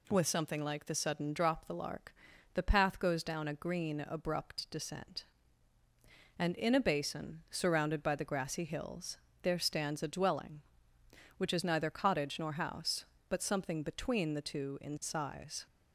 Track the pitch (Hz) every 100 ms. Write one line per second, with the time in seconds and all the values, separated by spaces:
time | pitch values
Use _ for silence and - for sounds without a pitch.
0 | - 196 160 175 151 151 147 147 - 156
1 | 160 147 147 151 165 160 - 170 170 -
2 | - - - - - - - 208 190 -
3 | 185 165 - 160 151 147 170 175 160 151
4 | - 160 156 156 - - - 156 - -
5 | - - - _ _ _ _ _ _ _
6 | - - - - 175 - 226 269 214 147
7 | 143 - - 160 - - 180 160 151 156
8 | 151 147 160 139 131 - 160 160 - -
9 | - - _ _ 180 175 - 160 147 151
10 | 156 180 190 147 - 151 - - _ -
11 | - - - - 190 175 180 160 156 -
12 | 202 170 143 - 156 151 165 - 160 -
13 | - _ _ 190 - 196 - 160 151 -
14 | - 240 156 147 - 151 139 139 - 147
15 | - 165 143 71 151 - - _ _